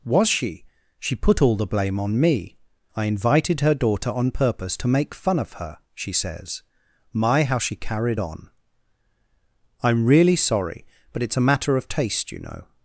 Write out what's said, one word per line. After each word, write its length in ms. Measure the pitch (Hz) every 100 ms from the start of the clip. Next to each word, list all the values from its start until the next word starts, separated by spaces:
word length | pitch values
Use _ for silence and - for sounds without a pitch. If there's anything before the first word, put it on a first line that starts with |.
"Was 260 | 117 143 220
she! 360 | - 113 80 - _ _ _
She 160 | -
put 260 | 127 - 208
all 140 | 131
the 120 | 104 107
blame 320 | 104 98 98
on 200 | 101 110
me. 380 | 165 123 87 _ _ _ _
I 100 | -
invited 560 | 107 104 117 147 - 165
her 140 | 147
daughter 340 | 143 117 104 123
on 220 | 117 127
purpose 440 | - 127 - 92 -
to 100 | 123
make 280 | 135 147
fun 240 | - - 180
of 140 | 104
her, 240 | - 82 - _
she 180 | - -
says. 520 | 92 92 80 90 - _ _ _ _ _
My, 300 | 110 113 139
how 180 | 139 127
she 160 | -
carried 460 | 101 - 107 120 107
on!" 320 | 85 80 - _ _ _ _ _ _ _ _ _ _ _ _ _
"I'm 240 | 123 117 117
really 300 | 151 175 180
sorry, 500 | - 107 87 - - _ _
but 80 | -
it's 160 | 120 -
a 100 | 123
matter 300 | 143 - 131
of 100 | -
taste, 420 | - 113 - -
you 100 | 87
know." 260 | 78 - - _